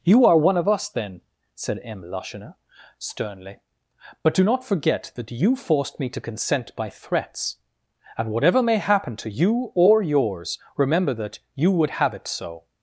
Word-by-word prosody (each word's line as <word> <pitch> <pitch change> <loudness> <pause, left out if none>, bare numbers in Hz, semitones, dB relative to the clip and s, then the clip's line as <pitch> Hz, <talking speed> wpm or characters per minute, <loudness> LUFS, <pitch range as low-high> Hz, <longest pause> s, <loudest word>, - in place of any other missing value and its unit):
"You 230 +8 +7
are 165 - +8
one 180 +4 +4
of 175 - 0
us, 205 0 +1
then," 100 - -6 0.3
said - - -5
M. 110 -6 -10
Lacheneur, 90 +2 -9 0.4
sternly; 95 -1 -8 0.6
"but 160 - +4
do 185 - +4
not 255 +5 +2
forget 200 - -1
that 120 -2 -9
you 195 - +2
forced 155 - -1
me 130 -3 -2
to - - -7
consent 115 +3 -3
by 110 -1 -4
threats; - - -4 0.6
and 110 -1 -3
whatever 170 - +4
may 230 -2 +3
happen 200 - +1
to 110 - -7
you 215 - 0
or 200 +5 +7
yours, 115 - -1 0.2
remember 145 +2 +2
that 110 -2 -8
you 165 +8 +3
would 160 -5 +2
have - - 0
it - - -13
so." 85 -1 -6
145 Hz, 175 wpm, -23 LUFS, -, 0.6 s, are